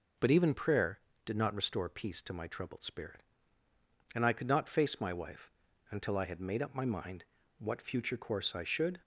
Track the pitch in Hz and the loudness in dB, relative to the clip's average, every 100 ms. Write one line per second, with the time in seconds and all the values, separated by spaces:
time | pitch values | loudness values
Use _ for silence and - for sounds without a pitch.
0 | _ _ 117 160 170 - - 139 85 95 | _ _ 6 6 6 2 4 4 2 -2
1 | _ _ - 107 110 101 - 110 87 - | _ _ -4 0 0 0 -2 -2 -4 -4
2 | 107 85 - 90 85 - 90 - - - | -6 -6 -8 -8 -8 -8 -8 -8 -8 -8
3 | 85 - _ _ _ _ _ _ _ _ | -10 -14 _ _ _ _ _ _ _ _
4 | _ 117 117 113 127 143 - - 147 - | _ 2 2 2 2 2 4 2 2 2
5 | 95 87 80 - - _ _ _ _ 104 | -2 -2 -6 -12 -20 _ _ _ _ -6
6 | - 98 90 85 92 110 143 131 131 92 | 0 0 0 -4 -2 -2 -2 -2 0 -2
7 | 90 90 - _ _ _ 107 117 - 123 | -4 -12 -14 _ _ _ -4 -4 -2 -4
8 | - 123 - 104 - 90 87 - 165 180 | -2 -6 -2 -2 0 -2 -4 0 0 -2